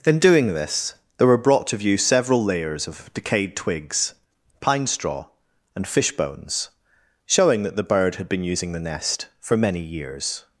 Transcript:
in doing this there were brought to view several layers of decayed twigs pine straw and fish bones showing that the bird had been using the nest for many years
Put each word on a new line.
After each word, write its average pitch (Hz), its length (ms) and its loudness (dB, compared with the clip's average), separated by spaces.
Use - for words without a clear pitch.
in 156 140 4
doing 160 300 6
this - 480 -4
there 127 100 6
were 123 100 6
brought 135 300 4
to 117 100 -4
view 101 180 2
several 123 480 2
layers 80 440 -2
of - 260 -16
decayed 98 420 -2
twigs - 600 -6
pine 139 280 0
straw 73 400 -6
and 98 120 -6
fish - 300 0
bones 73 520 -6
showing 147 360 4
that 98 120 -6
the 104 80 -2
bird 95 320 2
had 90 120 -8
been 92 160 -2
using 90 280 -4
the 85 80 -8
nest 80 480 -6
for - 160 0
many 104 240 0
years 73 680 -10